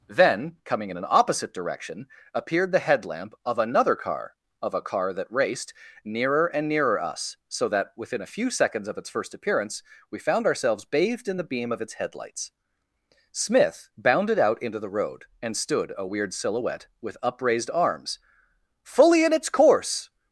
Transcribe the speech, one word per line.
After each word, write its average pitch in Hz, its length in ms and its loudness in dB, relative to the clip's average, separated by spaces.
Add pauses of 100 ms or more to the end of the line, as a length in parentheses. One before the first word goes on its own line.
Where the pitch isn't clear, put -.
Then, 135 580 2
coming 107 240 -4
in 87 80 -8
an 90 100 -6
opposite - 460 2
direction, 87 540 -8 (260)
appeared 175 380 -2
the 180 80 2
headlamp 98 540 0 (120)
of 120 140 -2
another 127 360 2
car, 67 400 -6 (260)
of 101 140 -4
a 90 60 0
car 95 320 -2
that 90 180 -8
raced 120 420 -2 (300)
nearer 131 440 0
and 151 200 -4
nearer 139 340 0
us, - 360 -6 (120)
so - 200 -2
that, 98 260 0
within 113 260 -8
a - 140 -14
few 240 160 -2
seconds 110 360 0
of - 100 -8
its 92 120 -12
first - 240 -8
appearance, 117 480 -4 (280)
we 104 100 -10
found 208 260 0
ourselves 131 400 0
bathed 202 420 0
in 190 100 -4
the 180 80 -6
beam 120 280 -4
of 113 100 -4
its 110 120 -8
headlights. - 580 -10 (800)
Smith - 640 0
bounded 170 440 2
out 113 220 4
into 110 180 -6
the 101 100 -8
road, 87 360 -4 (160)
and 113 140 -6
stood, 95 400 -2
a 98 100 -6
weird 101 280 -2
silhouette, 104 540 -4 (160)
with 107 200 -10
upraised 120 500 -2
arms, 113 460 -2 (680)
fully 330 400 6
in 320 80 4
its 311 180 0
course! - 600 4 (220)